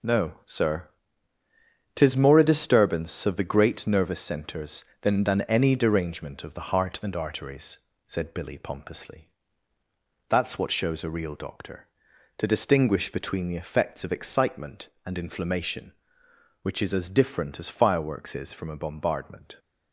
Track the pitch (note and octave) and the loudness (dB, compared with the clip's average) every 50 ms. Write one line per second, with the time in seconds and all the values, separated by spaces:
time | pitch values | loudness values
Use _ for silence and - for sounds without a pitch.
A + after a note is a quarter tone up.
0 | - A2+ A#2+ A2 F2 D#2 D2+ - _ - - - E2+ D#2 D#2 E2 F2 _ _ _ | 0 2 2 2 0 -2 -6 -14 _ -8 -2 0 0 0 0 -4 -8 _ _ _
1 | _ _ _ _ _ _ _ _ _ _ _ _ _ _ _ _ _ _ _ - | _ _ _ _ _ _ _ _ _ _ _ _ _ _ _ _ _ _ _ 4
2 | D3 C3+ B2 C3 C3+ C#3 D3 D#3+ D3+ D3+ D#3 D3 - - B2 A2+ G#2 F2+ F2 D#2+ | 4 6 6 6 6 8 8 8 8 6 4 2 4 6 6 6 6 4 2 -4
3 | E2+ F2 - - - G#2 F2+ F#2+ F#2+ F2 - G#2 G#2 A#2+ - - - A2 G#2 G2 | -4 -2 -2 0 0 0 0 0 -4 2 4 4 4 4 2 0 -2 2 2 2
4 | F#2 E2 F2+ - - - D#2+ D2 D2 - - E2 D2+ D2 - - - _ _ _ | 0 0 0 0 0 0 0 -4 -8 -10 -10 -8 -6 -4 -6 -6 -6 _ _ _
5 | - G#2 G#2 G2 G2+ G2+ G2 G2+ - - A2 A#2 C3+ C3+ C3 B2 A#2+ A2+ G#2 G2 | -2 0 0 2 2 2 2 0 0 2 2 4 4 4 4 4 4 4 4 2
6 | F2+ E2+ E2 - - C#2+ C#2+ - - D2+ - D#2+ C#2+ - - F#2 F#2 F#2 - - | 2 -2 -6 -8 -10 -12 -12 -12 -14 -12 -12 -12 -6 -2 0 0 0 0 -4 -6
7 | - G2+ F2 F2 D#2+ D2+ D2 - D2 C#2 C#2 C#2 - - - _ _ _ _ _ | -6 -4 -4 -4 -6 -6 -8 -10 -10 -10 -10 -8 -8 -10 -10 _ _ _ _ _
8 | _ - - E2+ D#2 D#2 _ F2 D2+ C#2+ C#2+ C#2+ - - C#2+ C#2+ - - - - | _ -6 -6 -6 -6 -4 _ -10 -8 -8 -12 -14 -10 -10 -10 -10 -10 -12 -10 -10
9 | - - - D2+ D#2 _ _ _ _ _ _ _ _ _ _ _ _ _ _ _ | -10 -10 -14 -20 -20 _ _ _ _ _ _ _ _ _ _ _ _ _ _ _
10 | _ _ _ _ _ _ - B2 B2 - - - F2 - - - F#2+ E2+ D#2+ D#2 | _ _ _ _ _ _ 2 2 2 0 -4 -4 -2 -2 -2 -2 -2 -2 -2 -4
11 | - E2 D#2+ E2 E2 D#2 D2 - C#2+ - - _ - - D2 - - _ _ _ | -6 -6 -6 -6 -6 -8 -8 -10 -12 -14 -12 _ -16 -16 -16 -16 -18 _ _ _
12 | _ _ _ _ _ _ _ - - G2 G#2+ - - - C#3 C#3 C3+ A2+ G2+ F2+ | _ _ _ _ _ _ _ -4 0 2 2 2 4 4 4 4 6 4 2 0
13 | - - - F#2 - - - F#2+ F2+ F2 F2 E2 - - - B2 G#2 - - - | 0 -4 -4 -6 -4 -2 -4 -4 -4 -4 -6 -6 -8 0 0 0 0 0 -2 -6
14 | - F2 F2+ - - - - - C3 - - - D2 C#2+ - - - - _ _ | -4 -4 -2 0 2 2 4 4 2 0 -2 -10 -14 -14 -12 -14 -14 -14 _ _
15 | _ F#2 F2+ F2 F2 E2 - - F2 F2 F2+ F2+ E2+ - - - - - _ _ | _ -8 -8 -6 -6 -8 -6 -6 -4 -2 -2 -2 -4 -6 -6 -6 -10 -16 _ _
16 | _ _ _ _ _ _ _ _ _ _ _ _ _ F#2+ - - G#2+ F2+ F#2+ F#2+ | _ _ _ _ _ _ _ _ _ _ _ _ _ -4 -2 -2 -2 0 0 -2
17 | F2 F2 F#2+ C3+ B2+ - - - D#2 D2 C#2+ - E2+ - - - A#2+ G#2 F#2 E2+ | -2 2 4 4 2 4 0 -6 -6 -6 -8 -8 -8 -8 2 2 2 4 4 0
18 | D#2 D#2 D2 - - - - C2+ C#2 - - - F2+ D#2+ D#2 C#2+ D2+ D2+ D2+ D#2 | -2 -6 -8 -6 -6 -6 -6 -4 -6 -6 -6 -6 -8 -10 -8 -8 -8 -8 -8 -4
19 | - E2+ D#2 C#2 - - - - - _ - _ _ _ _ _ _ _ | -2 -2 -2 -2 -6 -12 -18 -20 -18 _ -20 _ _ _ _ _ _ _